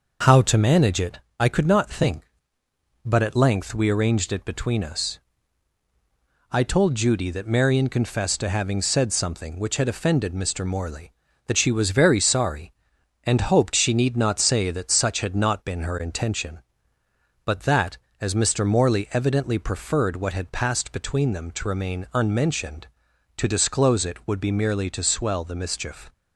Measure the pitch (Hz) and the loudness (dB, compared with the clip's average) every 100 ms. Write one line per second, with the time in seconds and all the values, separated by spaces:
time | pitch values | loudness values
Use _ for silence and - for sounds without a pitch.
0 | _ _ - 131 - 113 107 170 120 90 | _ _ 6 6 6 4 4 6 4 2
1 | 92 - _ - 120 - 156 202 - - | -4 -8 _ -2 0 2 2 2 2 -2
2 | 127 82 _ _ _ _ _ _ _ _ | -2 -2 _ _ _ _ _ _ _ _
3 | 117 113 110 120 127 101 - 110 107 104 | 0 2 2 2 2 2 -4 -2 0 2
4 | 110 113 - 98 - - 123 117 80 82 | 2 2 0 -4 -6 -6 -2 -2 -4 -6
5 | - - _ _ _ _ _ _ _ _ | -6 -8 _ _ _ _ _ _ _ _
6 | _ _ _ _ _ 123 127 185 196 117 | _ _ _ _ _ -2 2 2 2 2
7 | 117 107 90 90 107 117 131 131 131 123 | 0 0 -2 -6 -2 0 2 2 0 0
8 | 113 - 95 - 104 104 98 101 - 139 | -2 -2 -4 -2 -2 -2 -2 -2 0 0
9 | 120 - 92 87 82 85 107 - 123 - | 0 -2 -4 -6 -10 -6 -4 -2 -2 -2
10 | 165 156 101 92 95 - 92 92 87 76 | 0 0 0 -4 -4 -4 -4 -4 -6 -10
11 | 85 _ _ _ - - 139 110 101 95 | -16 _ _ _ -2 0 2 2 2 4
12 | 170 113 - 131 110 73 78 _ _ _ | 4 4 2 0 -2 -4 -14 _ _ _
13 | _ _ - 123 - 180 110 - - 117 | _ _ 0 2 4 4 4 0 2 2
14 | 127 117 110 101 - 117 92 87 - - | 2 2 0 2 0 2 0 -4 0 0
15 | 117 - 101 98 107 104 - 87 82 87 | 0 -2 -2 0 0 0 -4 -4 -4 -4
16 | 85 - 117 104 76 82 _ _ _ _ | -6 -4 -2 -2 -8 -12 _ _ _ _
17 | _ _ _ _ - 101 - 139 87 - | _ _ _ _ -6 -4 2 2 0 -8
18 | _ _ 104 101 110 - 101 113 127 107 | _ _ -4 0 0 0 2 4 4 0
19 | 101 123 135 139 131 110 - 95 - 156 | -2 -2 0 -2 -2 -4 -2 -6 -2 0
20 | 101 87 98 90 90 - 123 120 - 101 | 0 -2 -4 -4 -6 -4 -2 -4 -6 -10
21 | - 139 139 90 85 - 107 95 92 90 | -4 -2 0 -2 -6 -6 -4 -4 -4 -6
22 | 95 127 110 107 160 - 76 76 - _ | -4 -2 0 0 0 -2 -8 -14 -18 _
23 | _ _ _ - 110 104 - - 135 113 | _ _ _ -6 -2 0 0 2 4 4
24 | 87 - - 101 101 101 107 101 95 - | -2 -8 -6 -2 0 0 0 0 -2 -2
25 | 90 - 113 92 85 87 90 - 82 - | -2 -2 -2 -4 -4 -8 -6 -8 -10 -14
26 | - _ _ | -20 _ _